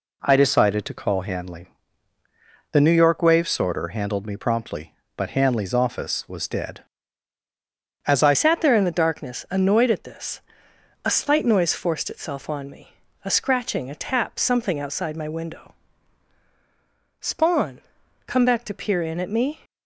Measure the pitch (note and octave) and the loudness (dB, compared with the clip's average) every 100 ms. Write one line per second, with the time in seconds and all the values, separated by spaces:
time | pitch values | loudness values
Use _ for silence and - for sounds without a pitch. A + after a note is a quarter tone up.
0 | _ _ - C#3 C#3 - G#2 G#2 - - | _ _ 2 4 6 4 4 2 -6 -6
1 | - F#2+ F#2+ F2+ F2+ E2+ E2+ _ _ _ | -2 -2 -2 -6 -6 -12 -14 _ _ _
2 | _ _ _ _ _ _ _ C#3+ D3 E3 | _ _ _ _ _ _ _ 4 4 6
3 | E3 E3 E3 E3 E3+ - F#2 D#2+ E2 G#2+ | 4 4 4 4 2 -2 -2 -2 -4 -4
4 | G#2 G2+ G#2 G2+ - A#2 - D#2 D#2+ _ | -2 -4 -4 -4 -2 -2 -2 -8 -8 _
5 | _ - G2 C3+ C3+ A#2+ F#2+ B2 B2+ - | _ -6 -4 2 2 0 0 0 0 -2
6 | D#2 - - F2 - G2+ D#2+ - _ _ | -6 -6 -8 -10 -6 -4 -6 -10 _ _
7 | _ _ _ _ _ _ _ _ _ _ | _ _ _ _ _ _ _ _ _ _
8 | - C#3+ D3 C#3+ D4+ E4 D#4 A3+ F#3+ E3 | 0 4 4 4 2 2 4 4 2 2
9 | E3 D#3 C3 B2 - F#3+ F#3+ G#3+ B3 G3 | 0 0 -8 -10 -4 0 2 4 2 0
10 | B2+ - - - _ _ _ _ _ _ | -4 -14 -12 -12 _ _ _ _ _ _
11 | - - - D4+ A#3+ G#3 F3 - F3+ D#3 | -4 -2 0 2 4 2 2 0 -2 -2
12 | - - - C#3 - D3 C#3 C#3 - _ | -4 -8 -8 -8 -6 -6 -6 -14 -20 _
13 | _ _ G3 - - B3+ A#3+ F#3 B2+ D3 | _ _ -4 -2 0 -2 0 -6 -6 -10
14 | - C4 - - - B3 A3+ D3 C#3+ - | -4 -2 -2 -4 0 0 0 -4 -4 -6
15 | E3+ D#3 D#3 D#3+ E3 - - _ _ _ | -6 -4 -6 -6 -8 -10 -18 _ _ _
16 | _ _ _ _ _ _ _ _ _ _ | _ _ _ _ _ _ _ _ _ _
17 | _ _ - - E4 E4+ D3+ B2+ _ _ | _ _ -10 0 2 2 0 -6 _ _
18 | _ _ - B3+ B3 A#3 - F#3+ - F3+ | _ _ -4 2 4 2 -2 -8 -2 0
19 | E3 E3 - A3+ C4+ D#4 _ _ | 0 -4 -2 -2 -2 -4 _ _